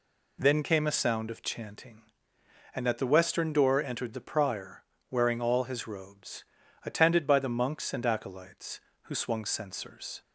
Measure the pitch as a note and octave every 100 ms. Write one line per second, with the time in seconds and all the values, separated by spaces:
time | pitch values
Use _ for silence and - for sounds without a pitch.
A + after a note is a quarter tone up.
0 | _ _ _ - C3 D3+ D3 D#3 D3+ -
1 | B2 A2+ A2 A2 - - G#2+ G#2 B2 G#2+
2 | _ _ _ _ _ - - - B2 A#2
3 | B2 D3+ E3 - D#3+ D3 C3+ C3+ D3+ B2
4 | B2 A#2+ - D3+ C#3+ A2 F#2+ - _ _
5 | _ B2+ A#2+ A#2 A#2+ B2 B2+ B2 - G2
6 | F#2+ G2+ - - - _ _ _ D3 -
7 | E3 E3+ C#3 C#3 C3 A#2+ B2+ D3+ - C3
8 | A#2+ A2 G2+ F#2 F#2 - - - _ _
9 | - C#3 - A2+ G#2+ - G2 - - -
10 | - - _